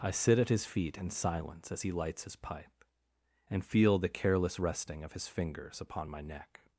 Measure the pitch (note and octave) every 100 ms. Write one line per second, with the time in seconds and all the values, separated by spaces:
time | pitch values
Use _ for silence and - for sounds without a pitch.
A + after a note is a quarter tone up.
0 | G2 - - A#2 A#2+ A2+ - G#2 E2 E2+
1 | F#2 - F2+ E2 D2+ D#2+ - F2 F#2+ F2
2 | E2 - - - - D2+ D2+ _ _ _
3 | _ _ _ _ _ F#2+ F#2 A2 G#2+ G2
4 | F2+ - G2 F#2+ F2 - F2 D#2+ - D#2
5 | D#2 - - - E2 D2 C2+ - - -
6 | D2+ D2 D2 D2 - - _